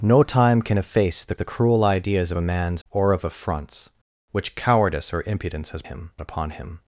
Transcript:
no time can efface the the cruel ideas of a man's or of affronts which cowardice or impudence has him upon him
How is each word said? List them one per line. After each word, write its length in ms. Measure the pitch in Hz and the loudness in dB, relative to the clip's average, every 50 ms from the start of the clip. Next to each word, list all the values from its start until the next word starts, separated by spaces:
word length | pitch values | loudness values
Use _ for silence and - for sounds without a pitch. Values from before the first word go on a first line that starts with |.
| 107 | 4
no 200 | 107 120 139 147 | 6 6 6 6
time 400 | - - 127 120 120 117 117 113 | 4 4 4 4 6 4 4 2
can 160 | - 104 101 | 2 0 0
efface 440 | 92 - - 113 101 90 - - - | -2 0 2 2 2 2 0 -4 -6
the 120 | - - | -8 -6
the 120 | - 90 | -6 -6
cruel 400 | - - - 120 117 117 110 107 | -8 -2 0 2 2 4 4 4
ideas 480 | 101 98 95 92 101 101 92 90 82 | 2 2 0 0 0 0 0 0 0
of 60 | 85 | -2
a 60 | 87 | -2
man's 420 | 85 87 87 90 87 87 87 82 - _ | -2 -2 -2 -2 -2 -2 -4 -6 -8 _
or 240 | - 104 98 98 98 | -2 0 2 2 2
of 100 | 87 - | 2 -2
affronts 640 | 80 - - - - 82 76 71 - - - - - _ _ _ _ _ _ _ _ | -8 -8 -6 -6 -4 -4 -4 -6 -10 -14 -16 -16 -18 _ _ _ _ _ _ _ _
which 220 | - 101 - - _ | -6 -4 -4 -4 _
cowardice 600 | - - 123 120 110 104 95 80 73 - - - | -4 0 2 4 4 4 2 0 -4 -6 -4 -4
or 100 | 85 - | -4 -4
impudence 440 | - 107 - - 85 78 78 78 - | -4 -4 -4 -4 -6 -6 -6 -8 -8
has 120 | - 80 | -10 -10
him 300 | - - 60 58 80 82 _ - | -12 -12 -14 -14 -14 -16 _ -16
upon 300 | 80 - - - 78 76 | -14 -10 -6 -6 -6 -6
him 300 | 76 - 64 - 82 82 _ _ _ | -8 -10 -14 -14 -14 -16 _ _ _